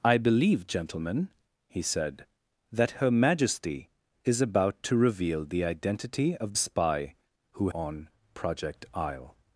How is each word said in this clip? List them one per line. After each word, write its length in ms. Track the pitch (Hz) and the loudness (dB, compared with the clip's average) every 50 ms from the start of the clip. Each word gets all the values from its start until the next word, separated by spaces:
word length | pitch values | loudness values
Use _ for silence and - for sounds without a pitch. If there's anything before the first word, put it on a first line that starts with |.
| - | 6
"I 140 | 120 120 | 6 4
believe, 500 | 120 113 120 117 117 160 208 190 104 87 | 6 6 4 4 6 6 4 2 2 0
gentlemen," 600 | - - 92 82 - - 82 80 85 98 143 185 190 _ _ _ _ _ _ _ | -4 -4 -4 -4 -4 -6 -6 -4 -2 -2 -2 -4 -4 _ _ _ _ _ _ _
he 140 | _ _ 92 | _ _ -6
said, 440 | 82 - - 85 78 76 71 - - _ _ _ _ _ _ _ _ _ | -4 -2 -2 -2 -2 -2 -6 -10 -20 _ _ _ _ _ _ _ _ _
"that 200 | 117 110 117 117 | 0 0 0 0
Her 200 | - - 139 127 | 2 0 2 2
Majesty 800 | 120 117 123 143 180 160 139 110 - - - 85 73 67 64 _ _ _ _ _ _ _ _ | 4 4 4 4 4 2 0 0 0 -4 -6 -8 -8 -8 -12 _ _ _ _ _ _ _ _
is 180 | 127 117 117 | -2 0 2
about 400 | 135 113 95 101 95 98 - _ - | 0 2 2 2 2 2 0 _ -2
to 120 | - 127 | 0 4
reveal 500 | 117 120 123 107 92 90 85 80 78 78 | 4 4 4 2 0 -2 -2 0 -2 -4
the 180 | 73 87 87 87 | -4 -2 -2 -2
identity 760 | 85 85 80 - 98 104 104 - 123 - - 139 165 175 | -2 -4 -2 -2 -4 -4 -4 -6 -8 -4 -2 0 0 -2
of 180 | - 113 104 101 | -2 -6 -4 -4
spy 600 | - - - _ - 85 80 76 73 71 73 _ _ _ _ _ _ _ _ | -4 -4 -2 _ 0 0 2 0 -2 -4 -8 _ _ _ _ _ _ _ _
who 180 | _ - 101 92 | _ -4 -2 -2
on 400 | 85 85 82 76 78 76 80 _ _ _ _ _ _ | -2 -4 -6 -6 -8 -10 -14 _ _ _ _ _ _
Project 500 | - - 87 82 - - 78 76 _ - - - | -6 -6 -6 -4 -4 -6 -8 -8 _ -18 -10 -6
Isle." 440 | 92 80 73 69 65 62 67 - _ _ _ _ | -6 -6 -6 -6 -10 -14 -18 -20 _ _ _ _